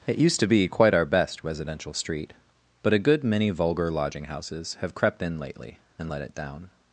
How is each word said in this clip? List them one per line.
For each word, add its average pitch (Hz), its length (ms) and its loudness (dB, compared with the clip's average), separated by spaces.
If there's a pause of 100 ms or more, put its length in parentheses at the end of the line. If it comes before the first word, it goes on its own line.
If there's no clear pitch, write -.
It 113 100 -2
used 156 220 4
to 110 80 4
be 95 200 6
quite 107 260 6
our 85 120 4
best 82 380 0
residential 78 500 -8
street; 76 400 -6 (500)
but 107 100 4
a 107 60 4
good 143 240 2
many 107 260 2
vulgar 85 420 0
lodging 73 340 -4
houses 80 560 -10
have 90 140 -6
crept - 260 0
in 85 180 -4
lately, - 400 -14 (200)
and 82 120 -8
let 71 140 -6
it - 120 -12
down.' 76 360 -10 (220)